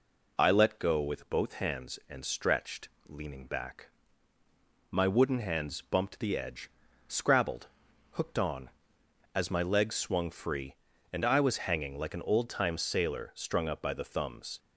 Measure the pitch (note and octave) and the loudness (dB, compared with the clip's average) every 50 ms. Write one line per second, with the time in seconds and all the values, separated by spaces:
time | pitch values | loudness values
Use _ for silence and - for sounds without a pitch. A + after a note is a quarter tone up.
0 | _ _ _ _ _ _ _ - D2+ F2 G2 G2+ G#2+ A2 - _ - E2+ D#2+ D2+ | _ _ _ _ _ _ _ 4 4 6 8 6 6 6 4 _ 0 2 2 2
1 | D2 C#2+ D2 - - _ - E2 G2+ - - - G2 E2+ C#2+ C2 B1+ B1 - - | 0 -2 -4 -6 -6 _ 0 0 0 -2 -4 -4 -4 -4 -4 -4 -8 -12 -14 -14
2 | - - C#2+ C#2 C2+ - - - - F#2+ D#2 - - - - - - - _ _ | -12 -14 -12 -10 -6 -6 -8 -2 2 2 2 2 0 -8 -12 -12 -14 -16 _ _
3 | _ - D2+ C#2+ D2+ D2 C#2 C2+ C2 C2 C#2+ C2 B1 B1+ - - - - _ _ | _ -16 -12 -10 -8 -8 -10 -12 -8 -6 -6 -6 -6 -8 -14 -16 -20 -20 _ _
4 | _ _ _ _ _ _ _ _ _ _ _ _ _ _ _ _ _ _ - F2+ | _ _ _ _ _ _ _ _ _ _ _ _ _ _ _ _ _ _ 2 4
5 | F#2+ F#2+ F#2+ A#2 C3 B2+ C3 B2 G#2+ F#2+ E2 D#2+ D#2 D2 D2 - - _ - F#2 | 4 6 6 6 6 6 4 -2 -2 -2 -2 -2 -2 -4 -8 -10 -4 _ 0 0
6 | G2 F#2+ - - A2 G#2 F#2 C#2 B1+ C2 - - - - _ _ _ _ _ _ | 0 0 -6 -6 -2 -2 -2 -2 -4 -6 -10 -12 -16 -16 _ _ _ _ _ _
7 | _ _ - - - - C3+ B2+ A#2 - B1+ - - - _ _ _ _ _ _ | _ _ -8 -2 2 4 4 4 4 0 -4 -8 -12 -18 _ _ _ _ _ _
8 | _ _ - - D#3+ - _ B2 G2 E2+ C#2+ C2 C2 - _ _ _ _ _ _ | _ _ -4 -4 -4 -2 _ 0 0 0 0 -4 -8 -14 _ _ _ _ _ _
9 | _ _ _ _ _ _ _ G2 F#2 F2+ F#2 F2 F2 F2+ G2+ G2+ G#2+ A2 - - | _ _ _ _ _ _ _ -4 -2 0 0 0 2 4 4 2 2 2 -2 -6
10 | - - G2 F2 F2 E2 - - - E2+ D2+ C#2+ C2+ C2+ - _ _ _ _ _ | -2 0 0 0 0 -2 -6 -6 -4 -4 -2 -2 -4 -8 -14 _ _ _ _ _
11 | _ _ - F2 G2+ A#2+ C3 D3 C#3+ C3 A2+ - - - F2 D#2+ D2 C#2 C#2 C#2+ | _ _ -4 -2 2 4 4 4 4 2 0 0 -2 0 0 0 -2 -6 -4 -6
12 | D#2 D#2 - F2 E2 - G#2 A2+ A#2+ A#2+ - - G2+ F2 E2 D#2+ - - - F#2+ | -6 -4 -6 -6 0 2 2 2 2 0 -2 -2 0 0 0 -2 -4 -2 0 0
13 | F2 D#2+ C#2+ B1 A#1 - _ - - - - F2+ E2 D#2 D2+ - - C#2+ D2+ - | 0 0 -2 -4 -8 -12 _ -14 -6 -2 0 0 0 0 -4 -2 -4 -4 -4 -4
14 | - - - D#2+ D2 C2+ A#1+ A1 - - - - _ _ _ | -8 -6 -4 -4 -4 -4 -8 -12 -12 -14 -14 -14 _ _ _